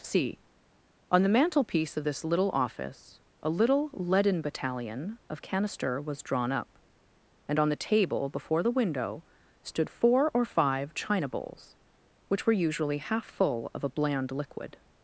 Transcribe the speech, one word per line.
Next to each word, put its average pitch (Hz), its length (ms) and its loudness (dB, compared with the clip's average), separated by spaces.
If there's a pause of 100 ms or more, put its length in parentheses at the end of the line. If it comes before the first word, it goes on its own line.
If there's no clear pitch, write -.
C. 139 360 -2 (680)
On 185 140 4
the 196 60 2
mantelpiece 226 680 2
of 147 80 -6
this 143 200 -4
little 175 280 0
office 131 680 -4 (220)
a 156 80 -2
little 262 440 2
leaden 185 480 2
battalion 131 800 -6 (100)
of - 120 -10
canister 147 600 -2
was 147 200 -6
drawn 127 300 -2
up - 260 -4 (720)
and 151 100 0
on 151 120 4
the 147 60 0
table 139 540 0
before 160 320 -2
the 233 100 0
window 147 520 -2 (400)
stood - 260 -2
four 254 440 4
or 247 120 2
five 143 480 2
china 185 340 0
bowls - 500 -8 (520)
which - 160 0
were 226 80 4
usually 156 460 0
half 220 260 -2
full 127 480 0
of 139 100 -4
a 139 60 0
bland 143 420 0
liquid. - 460 -8 (260)